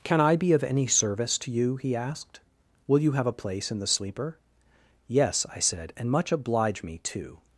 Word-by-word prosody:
"Can 165 Hz, -3 st, +2 dB
I 150 Hz, +2 st, +6 dB
be 175 Hz, +1 st, +2 dB
of 150 Hz, -2 st, +4 dB
any 130 Hz, +1 st, 0 dB
service 115 Hz, +1 st, +3 dB
to 130 Hz, -, -8 dB
you?" 120 Hz, +2 st, 0 dB
he 130 Hz, -1 st, -3 dB
asked. 125 Hz, +6 st, -8 dB, 0.5 s
"Will 140 Hz, +1 st, +5 dB
you 155 Hz, 0 st, +3 dB
have 130 Hz, -2 st, 0 dB
a 120 Hz, -, +1 dB
place 100 Hz, -2 st, -6 dB
in 110 Hz, -3 st, -6 dB
the 100 Hz, -, -7 dB
sleeper?" 105 Hz, +12 st, -1 dB, 0.7 s
"Yes," -, -, +3 dB
I -, -, -14 dB
said, 80 Hz, -2 st, 0 dB
"and 120 Hz, 0 st, -5 dB
much 160 Hz, +7 st, 0 dB
oblige 115 Hz, -, -1 dB
me, 80 Hz, 0 st, -11 dB
too. -, -, -8 dB
125 Hz, 205 wpm, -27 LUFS, 110-145 Hz, 0.7 s, I